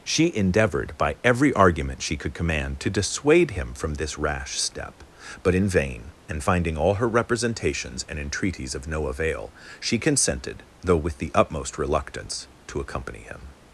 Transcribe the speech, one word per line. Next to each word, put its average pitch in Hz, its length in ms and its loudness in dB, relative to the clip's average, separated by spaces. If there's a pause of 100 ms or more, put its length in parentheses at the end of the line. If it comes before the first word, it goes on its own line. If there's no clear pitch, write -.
She - 300 2
endeavored 95 640 2
by 73 260 0
every 123 300 4
argument 76 480 4
she - 160 -2
could 71 160 -4
command 73 460 -2
to - 100 -2
dissuade 143 600 4
him 64 220 -6
from 78 220 -4
this 71 220 -6
rash 71 440 -4
step, - 440 -6 (400)
but 90 100 6
in 98 140 4
vain, 67 460 0 (140)
and 78 140 -4
finding 85 360 2
all 90 180 4
her 117 140 0
representations 110 960 0
and 76 100 -8
entreaties 71 560 -4
of 67 140 -8
no 78 200 -2
avail, 64 460 -4 (260)
she - 180 0
consented, 76 680 0 (180)
though 87 160 4
with 80 200 -2
the 73 160 -6
utmost 78 440 0
reluctance, 69 720 -4 (200)
to - 120 -6
accompany 60 420 -8
him. - 340 -16 (180)